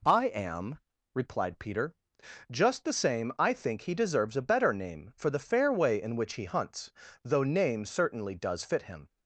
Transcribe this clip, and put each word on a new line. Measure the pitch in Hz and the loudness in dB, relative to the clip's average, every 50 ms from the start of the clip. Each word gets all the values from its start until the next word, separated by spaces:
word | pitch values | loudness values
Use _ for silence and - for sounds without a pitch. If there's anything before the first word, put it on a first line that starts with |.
| - | 6
"I | 151 185 226 254 247 | 6 6 6 4 2
am," | - 104 98 87 82 87 92 113 151 - _ _ _ _ _ _ _ | -2 -2 -4 -4 -4 -6 -6 -8 -10 -12 _ _ _ _ _ _ _
replied | 131 123 - - 113 95 92 87 _ | -4 -4 -2 -2 -2 -2 -2 -4 _
Peter. | - 107 98 104 131 165 - _ _ _ _ _ - - - - - - | -8 -4 -2 -2 -2 -4 -6 _ _ _ _ _ -20 -20 -20 -20 -14 -10
"Just | 120 120 190 247 269 - _ | 0 4 4 4 4 0 _
the | 330 - | -2 -2
same, | - - 151 123 113 113 120 - | 2 2 2 2 0 -2 -4 0
I | - - 240 254 | 2 2 2 2
think | - - - 113 107 | 0 -2 -2 -2 -2
he | - - 175 | -4 -6 -2
deserves | 185 233 190 151 120 107 107 110 | -2 0 0 2 0 0 2 -2
a | 135 | -4
better | 127 131 220 254 247 165 107 | 0 2 2 4 4 2 2
name | 98 95 90 82 78 80 101 - | 0 -4 -6 -8 -12 -14 -16 -14
for | - - 156 | -4 -2 -2
the | 139 | -2
fair | 143 - - 226 247 277 285 | -2 -2 0 2 2 4 2
way | 254 196 160 127 110 104 | 4 4 4 4 4 2
in | 90 110 117 | 0 -2 -2
which | 117 95 - - | -2 -2 -2 -4
he | - 101 | -8 -8
hunts, | 87 - 165 107 - - - - - _ - - - - _ _ | -2 -2 -2 -2 -2 -8 -12 -14 -14 _ -20 -20 -20 -20 _ _
though | 123 147 143 139 | 0 0 2 2
name | 135 151 190 190 143 117 107 104 | 2 2 2 2 2 0 -2 -4
certainly | - - - 175 - - 117 104 98 95 | -4 0 0 0 0 0 -4 -6 -6 -6
does | 90 - 95 87 87 - | -4 -2 -2 -2 -4 -2
fit | - 175 143 - | -2 -2 -2 -2
him. | - 90 76 73 _ _ _ _ | -6 -14 -14 -14 _ _ _ _